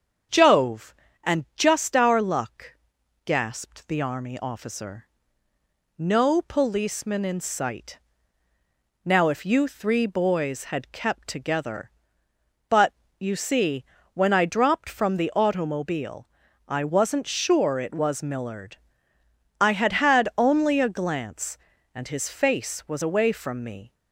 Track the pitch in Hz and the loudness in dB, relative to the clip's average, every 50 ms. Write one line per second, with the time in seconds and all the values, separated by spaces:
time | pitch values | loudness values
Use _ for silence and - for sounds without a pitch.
0 | _ _ _ _ _ _ - 330 330 302 220 151 131 123 113 110 - - _ _ | _ _ _ _ _ _ 4 6 8 8 8 6 4 0 -4 -10 -14 -20 _ _
1 | _ _ _ _ - - 170 165 143 _ _ - - 311 320 302 - - - 254 | _ _ _ _ -2 -2 -2 -2 -4 _ _ 0 2 2 2 2 -2 -2 2 2
2 | 240 240 233 226 214 190 170 135 113 - _ - - - _ _ _ _ _ _ | 4 4 4 2 0 0 -2 -2 -4 -6 _ -20 -20 -20 _ _ _ _ _ _
3 | _ _ _ _ _ - 156 135 117 110 - - - _ _ - _ - 160 151 | _ _ _ _ _ -2 -2 -2 -2 -4 -8 -12 -16 _ _ -20 _ -6 -4 -4
4 | 143 127 127 127 127 123 127 - - 127 120 107 - 113 - - 107 101 98 113 | -4 -4 -6 -8 -8 -10 -10 -8 -8 -8 -8 -8 -12 -14 -12 -10 -12 -12 -12 -14
5 | _ _ _ _ _ _ _ _ _ _ _ _ _ _ _ _ _ _ _ - | _ _ _ _ _ _ _ _ _ _ _ _ _ _ _ _ _ _ _ -6
6 | 160 175 208 226 247 277 311 339 - _ - 285 277 240 196 208 208 208 - - | -2 0 2 2 4 4 2 0 -2 _ -2 0 0 0 0 -4 -4 -4 -8 -8
7 | - 214 208 202 196 190 180 180 - - - - 139 127 113 - _ - - _ | -6 -6 -4 -4 -4 -4 -6 -6 -8 -8 -6 -4 -6 -6 -6 -8 _ -20 -20 _
8 | _ _ _ _ _ _ _ _ _ _ _ _ _ _ _ _ _ _ _ _ | _ _ _ _ _ _ _ _ _ _ _ _ _ _ _ _ _ _ _ _
9 | _ 175 185 185 170 156 147 - - 180 226 269 285 269 - - - 208 233 233 | _ 2 4 4 4 4 0 -2 -2 0 2 2 0 -2 -6 -6 -4 -2 0 0
10 | 233 214 - 185 180 185 180 165 147 139 135 - - - - 139 - _ - - | 0 0 0 0 0 2 2 0 0 -4 -6 -8 -8 -6 -6 -6 -6 _ -16 -6
11 | - 226 208 _ _ - - 143 127 - 156 160 147 120 110 - - - _ _ | -4 -4 -4 _ _ -12 -12 -8 -4 -2 -2 -2 -2 -6 -8 -8 -12 -16 _ _
12 | _ _ _ _ _ _ _ _ _ _ _ _ _ _ 233 214 202 - _ _ | _ _ _ _ _ _ _ _ _ _ _ _ _ _ 6 6 6 6 _ _
13 | _ _ _ _ 190 196 202 - - - 277 254 202 160 139 131 - _ _ _ | _ _ _ _ -4 -4 -4 -4 -2 -2 0 0 2 0 -2 -6 -10 _ _ _
14 | _ _ _ 175 190 202 202 185 175 170 - 220 247 277 320 - _ - - - | _ _ _ 0 2 4 4 4 2 2 2 2 2 2 2 0 _ -18 -4 -2
15 | 220 196 190 175 165 165 - 202 214 214 202 185 165 151 147 147 143 - 175 156 | -2 0 0 0 -2 -2 0 0 0 2 0 -2 -4 -4 -4 -6 -4 -4 -4 -6
16 | 131 - - - 127 _ _ _ _ _ _ _ _ - 143 143 147 151 160 190 | -6 -8 -10 -16 -20 _ _ _ _ _ _ _ _ -6 -4 -4 -2 2 2 2
17 | 220 - - 285 - - - - - - 359 311 208 151 135 131 127 - - 151 | 2 2 0 -4 -4 -4 -6 -6 2 2 2 4 4 2 0 -2 -4 -6 -4 -2
18 | 151 151 143 - 151 143 143 131 123 117 110 107 98 104 - _ _ _ _ _ | -2 -2 -2 -4 -6 -6 -6 -6 -6 -8 -10 -12 -14 -16 -20 _ _ _ _ _
19 | _ _ _ _ _ _ _ _ _ _ _ _ 202 208 214 185 233 208 202 - | _ _ _ _ _ _ _ _ _ _ _ _ 2 2 4 2 0 0 2 2
20 | 285 294 269 247 233 226 _ - 233 254 294 302 302 302 285 277 262 233 185 - | 4 6 6 4 4 2 _ 2 4 4 4 4 2 2 2 2 0 0 -2 -4
21 | 180 180 156 135 120 104 92 - - - - _ _ _ _ _ _ _ _ 127 | -4 -2 -2 -4 -6 -8 -10 -12 -12 -12 -12 _ _ _ _ _ _ _ _ -12
22 | 127 - 151 139 - - - - 285 277 254 147 - - - - - - 151 147 | -10 -8 -6 -6 -6 -8 -2 0 0 2 2 0 -4 -8 -12 -12 -8 -8 -6 -4
23 | 170 160 175 208 226 226 214 - - 139 123 123 120 117 101 98 101 - _ _ | -4 0 2 2 2 2 0 -2 -8 -8 -8 -8 -8 -10 -12 -14 -16 -20 _ _
24 | _ _ | _ _